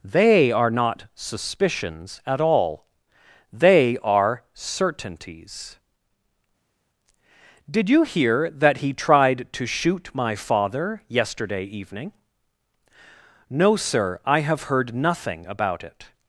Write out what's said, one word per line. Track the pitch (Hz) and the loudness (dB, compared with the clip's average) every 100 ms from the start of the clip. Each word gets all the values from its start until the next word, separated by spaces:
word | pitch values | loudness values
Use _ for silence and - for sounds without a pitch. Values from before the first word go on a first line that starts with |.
"They | 98 143 226 208 127 | 0 2 4 6 4
are | 113 117 | 2 0
not | 117 117 - - | 0 -2 -4 -16
suspicions | - - - - - 190 - 90 80 90 - - | -16 -12 -10 -10 -2 -2 -2 -8 -10 -16 -14 -6
at | 135 | -2
all | 160 143 87 76 _ _ _ _ _ _ _ | 2 2 0 -6 _ _ _ _ _ _ _
they | 110 175 180 123 120 | 2 6 6 4 0
are | 110 101 101 123 _ | 2 4 4 0 _
certainties. | - - - 190 - 104 85 - 82 - - - - _ _ _ _ _ _ _ _ _ _ _ _ _ _ _ _ - _ - | -16 -12 -2 -4 -4 -12 -12 -16 -18 -18 -18 -18 -20 _ _ _ _ _ _ _ _ _ _ _ _ _ _ _ _ -20 _ -4
Did | 202 196 | -2 4
you | 302 | 2
hear | 311 180 120 117 165 | 2 2 2 2 -2
that | 139 147 127 | 2 4 4
he | 139 | -2
tried | 135 - 143 135 127 123 | -4 4 6 6 2 -8
to | - 123 | -8 -6
shoot | - 165 185 - | -2 -2 -2 -8
my | 135 117 104 | -6 -4 -4
father | - 110 101 127 185 220 _ | 0 0 0 -2 -6 -8 _
yesterday | 120 110 - 104 98 | -2 -2 -4 -6 -6
evening?" | 98 104 95 98 165 _ _ _ _ _ _ _ _ _ - - _ _ _ | -6 -10 -12 -12 -12 _ _ _ _ _ _ _ _ _ -20 -20 _ _ _
"No, | 131 196 214 | 0 2 2
sir, | - 123 95 90 | 0 0 0 -4
I | 135 151 | 0 0
have | 147 156 | 0 -4
heard | - 131 123 | 0 -2 -2
nothing | 120 160 170 - 82 85 | -2 -2 -2 -6 -10 -12
about | 101 101 87 | -4 -4 -4
it." | 85 _ - _ | -10 _ -20 _